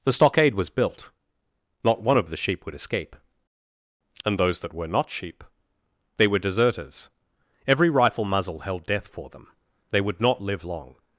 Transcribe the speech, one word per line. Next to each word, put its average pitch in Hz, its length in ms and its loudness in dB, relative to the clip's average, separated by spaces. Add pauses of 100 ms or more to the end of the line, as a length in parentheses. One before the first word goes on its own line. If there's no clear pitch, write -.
The 135 80 2
stockade 147 440 4
was 95 160 -2
built; - 400 -2 (720)
not 113 180 2
one 127 160 2
of 87 140 2
the 80 80 -8
sheep - 280 -4
would 76 80 -10
escape. 80 420 -8 (1080)
And 101 140 0
those 90 240 0
that - 120 -10
were 82 140 -8
not 113 220 -2
sheep? - 340 -12 (720)
They 107 120 4
were 101 120 2
deserters; 95 680 -2 (580)
every 139 220 2
rifle 120 340 2
muzzle 92 360 0
held 92 260 -6
death 101 220 -4
for 73 200 -14
them; 64 200 -20 (420)
they 104 100 2
would 101 220 -2
not 123 200 2
live 98 220 -4
long. 80 320 -10 (240)